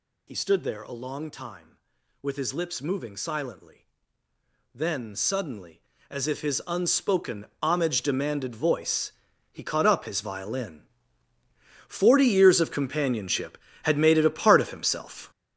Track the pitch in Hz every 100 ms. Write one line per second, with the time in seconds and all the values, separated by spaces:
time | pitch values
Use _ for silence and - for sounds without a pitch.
0 | _ _ _ 131 - 190 131 104 107 120
1 | 127 139 156 143 127 92 80 _ _ _
2 | _ _ 143 139 131 135 175 - 143 190
3 | 117 98 - 151 135 95 82 - _ _
4 | _ _ _ _ _ _ _ 117 160 147
5 | 113 101 - 196 170 110 85 80 _ _
6 | _ 143 135 147 151 139 - 175 175 -
7 | - 185 - 104 104 _ 160 180 165 147
8 | 147 131 147 147 131 110 160 98 82 -
9 | - _ _ _ _ - - 156 202 190
10 | - 98 104 95 98 131 104 78 _ _
11 | _ _ _ _ _ _ _ - - -
12 | 202 269 262 190 190 170 160 - 139 151
13 | 139 117 92 - 82 - _ - - 147
14 | 156 156 156 156 214 170 117 90 - 82
15 | - - - _ _